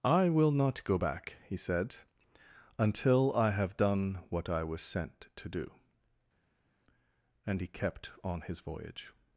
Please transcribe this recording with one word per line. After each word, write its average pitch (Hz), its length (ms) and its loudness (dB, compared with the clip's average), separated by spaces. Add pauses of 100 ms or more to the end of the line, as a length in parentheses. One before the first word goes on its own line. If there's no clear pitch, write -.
"I 175 260 4
will 156 220 4
not 139 320 0
go 95 140 2
back," 85 400 -2 (100)
he 95 120 -6
said, 90 380 -2 (800)
"until 127 580 4
I 110 140 4
have 95 260 -2
done 98 540 0
what 85 180 -4
I 82 160 0
was 80 180 -4
sent - 540 -6
to - 140 -12
do," 85 240 -6 (1700)
and 95 160 -4
he 90 60 -4
kept - 460 -8 (120)
on 87 180 -6
his - 180 -10
voyage. - 540 -14 (240)